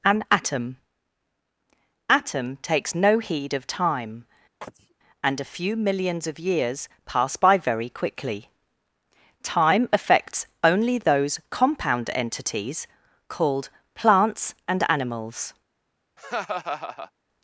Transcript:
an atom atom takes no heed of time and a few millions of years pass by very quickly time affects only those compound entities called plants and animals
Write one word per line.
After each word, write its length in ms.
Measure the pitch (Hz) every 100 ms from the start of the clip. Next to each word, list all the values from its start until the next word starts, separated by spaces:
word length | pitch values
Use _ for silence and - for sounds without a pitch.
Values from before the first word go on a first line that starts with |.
an 200 | 196 214 -
atom 460 | 165 - 131 120 127 _ _ _ _ _ _ _ _ _ _ _ _ -
atom 480 | - - 143 123 139
takes 380 | - 156 -
no 240 | 165 202 226
heed 340 | 220 156 139
of 140 | 139 -
time 580 | - 117 131 113 113 117 _ _ _ - _ _ _ _ _
and 160 | 139 135
a 120 | 135
few 240 | - 180 226
millions 520 | 208 190 185 170 160
of 100 | 151
years 500 | 175 175 123 139 - _ -
pass 300 | 127 131 -
by 220 | 185 196
very 320 | 131 113 120
quickly 640 | - - - 135 104 104 _ _ _ _ _ _ _ _ _
time 480 | - 180 160 202 254
affects 540 | 208 - 175 - - - _
only 380 | 165 185 233 247
those 400 | 170 139 143 - _
compound 600 | - 277 311 156 123 117
entities 720 | - 120 - - 110 110 160 - _ _ _ _
called 440 | - 156 139 135 _ _ -
plants 580 | 226 190 214 - - - -
and 160 | 185 -
animals 680 | 151 123 117 113 - - _ _ _ _ _ _ _ - 240 190 180 165 147 156 - - _ _ _